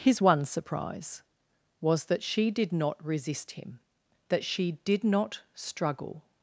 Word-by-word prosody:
His 255 -6 +6
one 170 -7 +7
surprise 135 - -6 0.6
was 160 -2 +3
that 175 - 0
she 220 +1 +2
did 215 -3 0
not 155 -3 -1
resist 150 -2 -3
him, 120 - -14 0.5
that - - +2
she 175 -4 -1
did 200 +1 +3
not 210 -1 +2
struggle. 155 -1 -5
170 Hz, 140 wpm, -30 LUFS, 150-205 Hz, 0.6 s, one